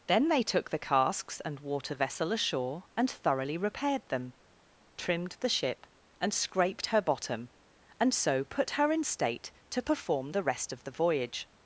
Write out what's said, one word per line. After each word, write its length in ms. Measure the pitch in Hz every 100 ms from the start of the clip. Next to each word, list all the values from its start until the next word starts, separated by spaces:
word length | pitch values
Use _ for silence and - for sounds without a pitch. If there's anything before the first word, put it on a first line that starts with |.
| -
Then 200 | 196 311
they 160 | 294
took 260 | - 185 -
the 100 | 156
casks 600 | - 135 131 - - -
and 180 | 160 139
water 360 | 143 143 -
vessel 360 | 135 135 - 165
ashore 560 | 220 - 139 127 151 - -
and 120 | 254
thoroughly 480 | - 160 135 135 165
repaired 500 | 202 - 285 269 -
them, 240 | 127 127 - _ _ _ _ _ -
trimmed 400 | - 170 175 -
the 100 | 247
ship 380 | - 131 - - _ _ _
and 140 | 208
scraped 540 | - - 190 185 - -
her 140 | 220
bottom, 480 | 180 135 - 113 123 - _ _ - -
and 140 | 254
so 300 | - 160 135
put 280 | 139 - -
her 200 | - 294
in 120 | 320
state 480 | 302 - 127 120 - - _
to 120 | -
perform 500 | - 302 - 143 135
the 120 | 190
rest 300 | 151 123 -
of 100 | 127
the 80 | -
voyage. 560 | 131 170 151 120 - - _